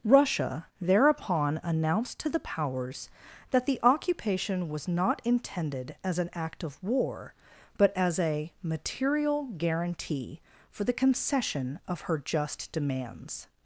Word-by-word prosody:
Russia 245 Hz, -, +5 dB
thereupon 185 Hz, -, +4 dB
announced 165 Hz, +7 st, 0 dB
to 310 Hz, -, -1 dB
the 330 Hz, -, 0 dB
Powers 130 Hz, -, -4 dB, 0.4 s
that 255 Hz, -1 st, +4 dB
the 270 Hz, -2 st, +1 dB
occupation 210 Hz, -, +2 dB
was 150 Hz, +1 st, -6 dB
not 180 Hz, +1 st, +1 dB
intended 170 Hz, -, -2 dB
as 185 Hz, -2 st, -1 dB
an 175 Hz, -1 st, 0 dB
act 160 Hz, 0 st, -6 dB
of 150 Hz, 0 st, -7 dB
war, 250 Hz, +7 st, -1 dB, 0.4 s
but 200 Hz, -1 st, +5 dB
as 180 Hz, -2 st, +2 dB
a 155 Hz, -2 st, 0 dB
"material 280 Hz, -, 0 dB
guarantee" 165 Hz, -3 st, -2 dB, 0.3 s
for 205 Hz, -, -4 dB
the 245 Hz, -, +2 dB
concession 245 Hz, -, +1 dB
of 180 Hz, -2 st, -4 dB
her 160 Hz, -, -1 dB
just 150 Hz, +1 st, -3 dB
demands. 135 Hz, -6 st, -4 dB
175 Hz, 125 wpm, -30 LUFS, 155-245 Hz, 0.4 s, Russia